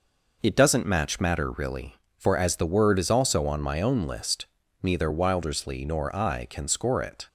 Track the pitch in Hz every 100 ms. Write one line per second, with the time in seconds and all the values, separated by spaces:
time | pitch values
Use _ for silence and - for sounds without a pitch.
0 | _ _ _ _ 110 98 143 127 101 90
1 | 73 - 87 82 69 62 67 65 69 -
2 | _ _ 104 80 90 - 85 98 107 95
3 | 85 117 131 92 73 73 71 73 113 131
4 | 76 55 - - - _ _ _ 95 87
5 | 80 78 92 92 80 71 - 65 71 80
6 | 71 98 104 64 60 - 71 - 117 117
7 | 55 - -